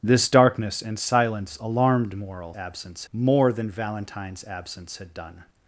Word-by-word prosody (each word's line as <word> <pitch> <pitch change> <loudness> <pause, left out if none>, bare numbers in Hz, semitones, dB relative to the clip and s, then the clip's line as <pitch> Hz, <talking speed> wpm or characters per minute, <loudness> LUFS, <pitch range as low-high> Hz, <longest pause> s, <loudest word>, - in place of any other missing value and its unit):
This 120 +2 +4
darkness 115 -6 +3
and 110 -1 -9
silence 110 -3 -1
alarmed 120 -2 0
Morrel 90 -4 -13
absence 90 0 -13
more 130 +2 +2
than 110 -2 -7
Valentine's 100 -3 -10
absence 90 -1 -13
had 90 -4 -19
done. 85 +1 -16
105 Hz, 140 wpm, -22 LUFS, 95-120 Hz, -, This